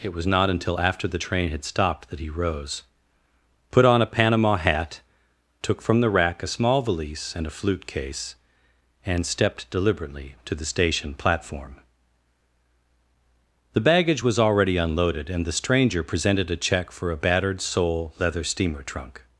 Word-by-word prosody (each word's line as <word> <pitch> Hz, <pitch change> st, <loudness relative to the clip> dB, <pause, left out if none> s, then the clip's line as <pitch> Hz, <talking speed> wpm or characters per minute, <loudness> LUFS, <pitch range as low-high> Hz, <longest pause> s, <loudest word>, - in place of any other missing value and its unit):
It 100 Hz, -4 st, -6 dB
was 85 Hz, 0 st, -6 dB
not 95 Hz, 0 st, +4 dB
until 90 Hz, -1 st, -2 dB
after 95 Hz, +1 st, 0 dB
the -, -, -5 dB
train 90 Hz, -3 st, -2 dB
had 75 Hz, -1 st, -8 dB
stopped -, -, -1 dB
that -, -, -11 dB
he 80 Hz, -, -8 dB
rose, 75 Hz, -3 st, -5 dB, 0.9 s
put 125 Hz, -, +7 dB
on 120 Hz, -1 st, +7 dB
a 110 Hz, -, +4 dB
Panama 110 Hz, -2 st, +3 dB
hat, 90 Hz, -, -1 dB, 0.6 s
took -, -, -3 dB
from 115 Hz, +1 st, +3 dB
the 115 Hz, -2 st, +3 dB
rack 85 Hz, -3 st, +2 dB
a -, -, -3 dB
small 125 Hz, +3 st, +2 dB
valise 80 Hz, -6 st, -5 dB
and 80 Hz, -3 st, -5 dB
a 75 Hz, -, -11 dB
flute 100 Hz, -3 st, -3 dB
case, 70 Hz, -2 st, -7 dB, 0.7 s
and 85 Hz, -1 st, -2 dB
stepped -, -, -1 dB
deliberately 70 Hz, -, -3 dB
to -, -, -5 dB
the 80 Hz, -, -9 dB
station 75 Hz, -2 st, 0 dB
platform. 70 Hz, -1 st, -3 dB, 1.9 s
The -, -, 0 dB
baggage 165 Hz, -5 st, +4 dB
was 120 Hz, -2 st, +1 dB
already 100 Hz, -4 st, +4 dB
unloaded, 85 Hz, -1 st, -1 dB
and 85 Hz, -2 st, -3 dB
the 85 Hz, -, -4 dB
stranger 110 Hz, 0 st, +2 dB
presented 95 Hz, +2 st, 0 dB
a 85 Hz, -, -1 dB
check 90 Hz, +1 st, 0 dB
for 90 Hz, -, -5 dB
a 85 Hz, -, -3 dB
battered 95 Hz, +3 st, +1 dB
sole 85 Hz, -4 st, -1 dB
leather 85 Hz, -2 st, -1 dB
steamer 80 Hz, -5 st, -2 dB
trunk. 65 Hz, -, -12 dB
90 Hz, 165 wpm, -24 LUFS, 80-100 Hz, 1.9 s, put